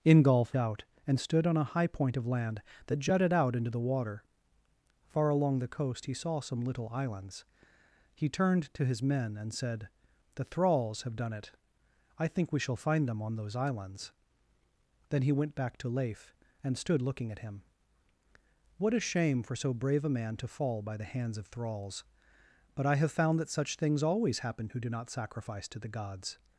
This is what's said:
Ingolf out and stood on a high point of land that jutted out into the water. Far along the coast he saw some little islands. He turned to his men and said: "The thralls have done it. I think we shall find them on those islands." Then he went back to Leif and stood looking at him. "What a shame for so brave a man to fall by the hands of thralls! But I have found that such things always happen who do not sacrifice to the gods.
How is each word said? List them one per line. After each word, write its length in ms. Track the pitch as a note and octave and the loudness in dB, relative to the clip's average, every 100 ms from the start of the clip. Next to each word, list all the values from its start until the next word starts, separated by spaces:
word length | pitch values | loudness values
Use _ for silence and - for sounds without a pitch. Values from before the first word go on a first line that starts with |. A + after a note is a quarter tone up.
Ingolf 520 | D#3+ D#3+ C#3 B2+ A#2 C3 | 12 10 10 6 4 0
out 280 | A#2 G#2 - _ - | -2 -4 -12 _ 0
and 140 | C3+ | 0
stood 260 | - D#3+ E3+ | 2 2 4
on 120 | D#3 | 2
a 140 | C#3+ | 0
high 140 | E3+ E3+ | 0 -2
point 300 | - C3+ B2+ | 0 -2 0
of 100 | A#2 | -2
land 360 | B2 A2+ G#2+ - - - | -2 -2 -6 -12 -20 -4
that 140 | C#3+ | -2
jutted 320 | C#3 F#3 F3+ | 2 2 4
out 220 | F3 C3 | 4 2
into 160 | B2 A#2 | 2 -2
the 100 | A#2+ | -2
water. 440 | A#2+ C3+ A2 G#2 _ _ _ _ _ _ _ _ _ | 0 -2 -2 -8 _ _ _ _ _ _ _ _ _
Far 220 | D#3+ D3+ | 2 4
along 300 | D3 C#3+ C3+ | 4 4 2
the 100 | B2 | -2
coast 380 | - C#3 A#2+ - | -2 -2 -2 -6
he 80 | |
saw 260 | B2+ E3 D#3 | -6 -2 -4
some 240 | - A#2+ | -2 -2
little 260 | B2 B2+ A2 | -2 -4 -6
islands. 520 | A#2+ C3+ G2 F#2+ - - _ _ _ _ _ _ | -4 -4 -4 -10 -14 -20 _ _ _ _ _ _
He 160 | - D3+ | -2 -2
turned 420 | - F#3+ F3+ D3 | 2 4 4 0
to 120 | - C3 | -2 0
his 160 | A#2 | 2
men 340 | C3+ C#3 A2+ G#2 | 0 0 -2 -4
and 160 | A2 | -6
said: 380 | - B2 A2+ G#2+ _ _ _ _ - | -4 -4 -4 -10 _ _ _ _ -10
"The 100 | C3 | -6
thralls 560 | - F#3 D3+ A2+ G#2+ | 0 4 4 0 -4
have 120 | B2 | -8
done 200 | A2+ A#2 | -4 -4
it. 180 | G#2+ - - _ _ _ _ _ - | -6 -12 -20 _ _ _ _ _ -4
I 80 | D#3+ | -2
think 280 | - E3 | 0 0
we 60 | D3 | 0
shall 180 | - A#2+ | -2 -2
find 280 | D#3 D#3 C3 | 2 2 2
them 160 | G#2+ | 0
on 140 | A2 A2 | -4 -4
those 180 | G#2 | -4
islands." 580 | A#2 C#3 A2+ F#2+ G2 - _ _ _ _ _ _ _ _ _ _ | -2 -2 -2 -8 -12 -16 _ _ _ _ _ _ _ _ _ _
Then 140 | D3 | 0
he 80 | C3 | 2
went 240 | C#3 D3+ D3 | 2 0 -2
back 200 | B2 - | -6 -4
to 120 | B2 | -4
Leif 440 | B2+ B2+ G#2 - _ _ _ | -2 -2 -6 -14 _ _ _
and 140 | C3+ B2 | -4 -4
stood 240 | - D#3 | 0 0
looking 280 | B2+ C3+ A#2 | 0 -4 -6
at 100 | G#2 | -8
him. 220 | A2 G2+ _ _ _ _ _ _ _ - _ _ _ - | -10 -12 _ _ _ _ _ _ _ -20 _ _ _ -2
"What 160 | G#3 | 0
a 60 | A#3 | 0
shame 420 | - F3 E3 B2+ | 0 2 2 2
for 140 | G#2+ B2+ | -2 -4
so 180 | C#3 | -2
brave 320 | A#2+ C3+ D3 D3+ | -2 0 0 2
a 40 | |
man 280 | B2 A2 A2 | -2 -2 -6
to 100 | A#2+ | -10
fall 320 | - C#3 A2+ | -4 -4 -2
by 140 | G#2+ G#2+ | -6 -8
the 80 | |
hands 320 | A2 B2+ A#2 A2 | -6 -4 -4 -6
of 120 | G2+ | -10
thralls! 540 | A#2+ A#2 G#2+ G2 - - _ _ _ _ _ _ - | -8 -6 -6 -8 -12 -16 _ _ _ _ _ _ -2
But 100 | C#3 | 2
I 100 | C#3+ | 4
have 160 | D#3 | 2
found 260 | - D#3+ D#3+ | 2 2 2
that 100 | D#3+ | 0
such 260 | - C#3+ - | -2 -2 0
things 260 | D3+ D3 | 2 2
always 360 | D#3 G3+ G#3+ A2 | 2 2 0 0
happen 320 | A#2+ - A2 | -4 -6 -6
who 120 | B2 | -4
do 100 | A#2 | -4
not 180 | A#2 A#2+ | -6 -6
sacrifice 580 | - G#2+ A2+ A2+ G#2 - | -8 -6 -8 -8 -10 -10
to 100 | A2+ | -10
the 100 | A2 | -8
gods. 500 | G#2+ G2+ F#2+ - - _ | -8 -8 -8 -12 -14 _